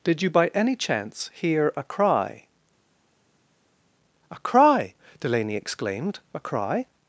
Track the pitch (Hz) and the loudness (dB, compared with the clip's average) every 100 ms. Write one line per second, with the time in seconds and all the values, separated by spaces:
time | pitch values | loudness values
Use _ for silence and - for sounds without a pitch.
0 | - 160 185 170 170 202 226 262 - 117 | 0 0 2 2 2 0 -2 -2 -2 -4
1 | 104 - - - 170 156 151 - 131 - | -4 -12 -14 -6 -2 0 0 -2 -10 -2
2 | 202 127 95 - _ _ _ _ _ _ | 2 2 -2 -8 _ _ _ _ _ _
3 | _ _ _ _ _ _ _ _ _ _ | _ _ _ _ _ _ _ _ _ _
4 | _ _ _ - - 240 294 269 95 _ | _ _ _ -12 2 6 6 6 -2 _
5 | - - 123 117 107 104 - - 107 98 | -20 -8 -2 0 0 -6 -8 -6 -6 -4
6 | 180 - _ - - 123 101 196 262 _ | -6 -8 _ -12 -6 -4 -2 -4 -6 _